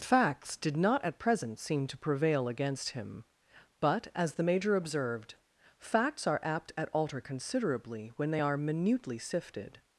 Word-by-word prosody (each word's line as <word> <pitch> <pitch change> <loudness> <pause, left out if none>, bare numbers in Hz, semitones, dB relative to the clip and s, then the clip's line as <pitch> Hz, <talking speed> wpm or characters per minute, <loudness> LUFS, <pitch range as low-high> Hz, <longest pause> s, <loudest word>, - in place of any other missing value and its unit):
Facts 250 - +4
did 155 -2 -1
not 205 - +4
at - - -3
present 160 - +1
seem 140 -4 -1
to 140 +1 -9
prevail 145 -1 +2
against 135 +3 -2
him; - - -10 0.6
but, - - +2
as 170 -4 0
the 170 - -1
Major 190 +4 +3
observed, 135 - -2 0.4
facts - - +1
are - - +3
apt 160 +1 -3
at 155 0 -3
alter 150 -4 -1
considerably 130 - -3
when 150 +1 -1
they 155 -1 +1
are 145 -1 +2
minutely 155 - 0
sifted. 170 +8 -6
155 Hz, 155 wpm, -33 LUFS, 135-175 Hz, 0.6 s, Facts